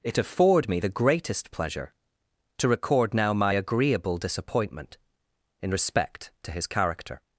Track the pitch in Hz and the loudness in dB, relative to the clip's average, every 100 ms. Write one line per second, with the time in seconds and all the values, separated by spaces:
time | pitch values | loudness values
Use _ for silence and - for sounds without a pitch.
0 | 117 120 107 - 185 180 120 87 95 - | 0 -2 -2 4 6 6 2 0 -2 2
1 | 120 165 - 104 - - 80 - - _ | 2 2 -2 -8 -8 -6 -6 -6 -10 _
2 | _ _ _ _ _ - 127 117 - 135 | _ _ _ _ _ -2 2 2 2 2
3 | 113 110 104 104 101 98 95 117 143 107 | 2 2 2 2 2 2 0 0 2 0
4 | 92 87 - - - 123 107 73 71 - | -2 -4 -4 -6 -2 -2 -2 -8 -16 -20
5 | _ _ _ _ _ _ 95 95 - - | _ _ _ _ _ _ -4 -2 0 -2
6 | 82 - - _ - 80 - 107 90 82 | -2 -8 -20 _ -10 -8 -4 0 -2 -2
7 | - 65 _ | -12 -16 _